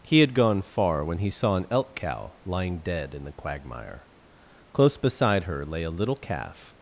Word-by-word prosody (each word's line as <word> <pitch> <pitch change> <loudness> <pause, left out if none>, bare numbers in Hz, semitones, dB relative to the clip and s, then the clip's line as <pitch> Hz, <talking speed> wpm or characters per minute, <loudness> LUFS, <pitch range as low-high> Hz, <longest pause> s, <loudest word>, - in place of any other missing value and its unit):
He 155 -1 +7
had 145 -4 +6
gone 110 -6 +4
far 80 -6 0
when 85 +2 -4
he 100 0 0
saw 100 0 +1
an 90 -1 -2
elk 130 +2 0
cow - - -6
lying 90 -1 -3
dead 80 -5 -5
in 70 -1 -11
the 70 - -11
quagmire. 70 -3 -11 0.6
Close 140 0 +5
beside 105 -7 +3
her 85 -6 -5
lay 80 +2 -5
a 80 - -4
little 105 +11 -1
calf. 140 - -9
90 Hz, 195 wpm, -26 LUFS, 80-120 Hz, 0.6 s, He